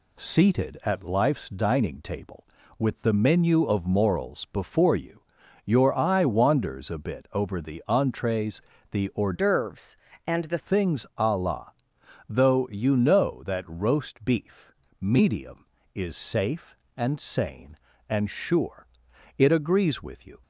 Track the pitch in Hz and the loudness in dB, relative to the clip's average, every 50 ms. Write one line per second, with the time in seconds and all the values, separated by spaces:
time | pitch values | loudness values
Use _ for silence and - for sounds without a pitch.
0 | _ _ _ - - - - 160 180 202 - - 80 67 - - - 107 101 92 | _ _ _ -14 -12 0 4 6 6 6 4 2 -4 -6 -8 -6 -2 -2 -2 -2
1 | 92 87 90 98 107 135 147 - - - 101 92 107 101 120 139 117 85 67 69 | -4 -2 0 2 2 2 0 -2 -8 -14 -6 -2 0 2 2 2 0 -2 -4 -10
2 | - - 87 71 - - - - _ _ _ _ - - - _ 110 110 - _ | -10 -10 -10 -10 -10 -18 -20 -20 _ _ _ _ -20 -20 -6 _ -2 -2 -2 _
3 | - 117 104 101 107 135 165 175 170 170 165 160 160 113 107 98 85 92 92 98 | 0 2 2 4 4 4 4 4 4 4 4 4 4 2 0 0 0 0 2 4
4 | 110 107 92 73 64 64 - - - _ - 101 92 - - 160 180 175 120 87 | 4 2 2 0 -4 -8 -12 -16 -18 _ -6 -6 -6 -2 0 2 4 4 2 0
5 | - - - - _ _ _ _ _ - _ _ _ - 110 127 131 135 135 139 | -4 -8 -20 -20 _ _ _ _ _ -20 _ _ _ 2 4 4 4 4 2 0
6 | 135 175 190 190 175 135 101 110 120 139 156 139 98 78 65 67 67 - 85 76 | 0 0 2 2 2 2 2 4 4 4 4 2 0 -2 -6 -8 -10 -8 -10 -8
7 | 76 - 67 65 - - - 101 101 90 95 87 78 78 87 82 - - 110 131 | -8 -8 -10 -10 -14 -6 -4 -4 -2 -2 -4 -8 -6 -8 -12 -12 -4 -2 0 0
8 | 143 135 113 - - 117 113 110 107 110 - - _ _ _ _ _ _ - 104 | 0 0 -2 -2 -2 -2 -2 -2 -2 -4 -6 -10 _ _ _ _ _ _ -2 -2
9 | 98 98 _ - 104 98 90 - 190 202 190 147 117 101 - - - - - _ | -2 -2 _ -2 -2 -2 0 0 0 0 2 0 -2 -4 -8 -6 -6 -8 -8 _
10 | _ _ - _ _ - 165 170 160 151 170 160 _ - 185 208 202 185 160 120 | _ _ -20 _ _ -4 -4 -4 -2 -4 -6 -8 _ -2 0 0 2 0 -2 -2
11 | - - _ - 110 110 107 92 90 90 78 - - - _ _ _ _ _ _ | -6 -12 _ -4 -2 -2 0 -2 -2 -4 -4 -6 -10 -20 _ _ _ _ _ _
12 | _ - - - - - 110 117 131 135 131 131 127 - 104 101 113 135 139 127 | _ -20 -20 -20 -16 -6 0 4 4 4 4 2 0 -2 -6 -2 0 2 4 4
13 | 120 139 185 202 139 76 60 62 67 92 95 92 92 - 82 85 95 113 143 151 | 4 4 4 4 2 0 -4 -8 -6 -4 -4 -4 -6 -8 -8 -2 0 0 0 0
14 | 135 - - - 107 - 127 101 - _ - - - _ _ _ _ _ _ _ | -2 -8 -16 -8 -2 0 0 0 -2 _ -20 -20 -20 _ _ _ _ _ _ _
15 | 98 98 120 135 214 180 110 82 65 64 65 - _ _ _ _ _ _ _ 104 | -2 2 4 4 4 2 0 -4 -6 -12 -18 -20 _ _ _ _ _ _ _ -8
16 | 92 85 80 - - - - 110 98 107 156 170 - - - _ _ _ _ - | -6 -6 -8 -12 -12 -4 -2 0 0 0 -2 -6 -10 -20 -20 _ _ _ _ -4
17 | 120 131 147 143 - - - 131 107 76 67 65 - 73 78 _ _ _ _ _ | -4 -4 -4 -4 -8 -6 -4 -4 -4 -4 -8 -16 -20 -20 -20 _ _ _ _ _
18 | _ - 110 107 104 101 - - - - 170 170 113 - - - - _ _ _ | _ -4 -2 -2 -2 -4 -6 -10 -4 0 0 0 0 -2 -8 -18 -20 _ _ _
19 | _ _ _ - - - _ - 131 143 165 160 147 156 180 202 202 165 123 - | _ _ _ -20 -20 -20 _ 2 4 4 4 2 0 0 0 2 2 0 -2 -4
20 | - 69 - _ - - 117 - _ | -8 -14 -14 _ -18 -20 -20 -20 _